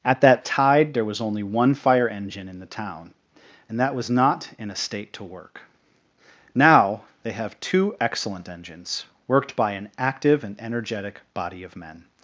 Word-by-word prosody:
At 130 +1 +2
that 130 -3 +7
tide 145 +2 +4
there 115 -3 0
was 105 +1 -5
only 105 -2 -4
one 120 +7 +2
fire 130 -3 +3
engine 100 -2 -10
in 90 0 -15
the 95 - -16
town, 90 -5 -11 0.6
and 110 +1 -6
that 135 +2 +1
was 120 -1 -5
not 125 +2 +2
in 105 -2 -10
a - - -14
state 105 +2 -6
to - - -12
work. 90 -1 -17 0.9
Now - - +7 0.2
they 115 - -6
have 105 0 -8
two 190 +3 +1
excellent 100 -6 -3
engines, 85 0 -9 0.2
worked 140 +2 +1
by 105 - +1
an 100 +1 -9
active 135 +2 +1
and 100 -2 -10
energetic 115 -3 -7
body 90 +1 -8
of 90 +1 -17
men. 85 -1 -17
110 Hz, 175 wpm, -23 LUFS, 95-130 Hz, 0.9 s, that